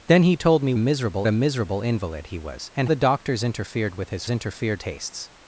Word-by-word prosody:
Then 175 0 +8
he 180 +1 +6
told 160 -3 +4
me 135 -2 +2
miserable 115 -4 0
a - - +4
miserable 115 -4 0
invalid 95 -10 -3
he 85 - -9
was, 80 -3 -11
and 135 -2 0
the 160 - +3
doctors 135 -4 +1
interfered 110 -3 -3
with 95 -1 -7
his 95 - -7
interfered 110 -3 -3
tastes. 85 - -8
115 Hz, 195 wpm, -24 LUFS, 100-135 Hz, -, Then